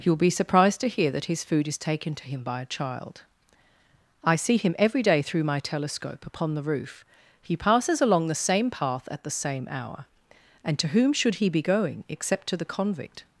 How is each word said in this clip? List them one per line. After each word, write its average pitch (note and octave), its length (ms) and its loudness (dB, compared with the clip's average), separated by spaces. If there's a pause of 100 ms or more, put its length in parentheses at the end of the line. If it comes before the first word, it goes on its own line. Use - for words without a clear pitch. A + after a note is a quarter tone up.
"You'll E3+ 120 4
be F3 160 4
surprised F#3+ 500 4
to B3+ 60 -2
hear F3 240 0
that C#3+ 140 -4
his E3 180 -4
food D3+ 240 0
is D3 100 -6
taken D#3 380 -4
to - 80 -14
him C3 200 -10
by B2 180 -6
a C3 60 -12
child. - 540 -8 (1000)
I E3 120 6
see A#3 220 2
him E3+ 220 0
every A3+ 240 2
day F3 180 4
through D#3+ 220 -2
my C#3+ 160 0
telescope - 680 -8
upon D#3 300 -4
the D3 80 -6
roof. C#3 420 -6 (360)
He - 160 -4
passes B3 440 2
along F#3 260 4
the D#3+ 80 -2
same G#3 340 0
path C3 420 -4
at - 120 -10
the D3+ 80 -6
same C3+ 380 -4
hour, B2+ 360 -10 (580)
and D3+ 160 -2
to D#3+ 100 -2
whom B3 240 4
should A#3 220 0
he G3+ 140 0
be D#3+ 120 0
going E3+ 480 -2
except - 400 -4
to F#3 80 -2
the E3 80 -6
convict?" G3 600 -6 (160)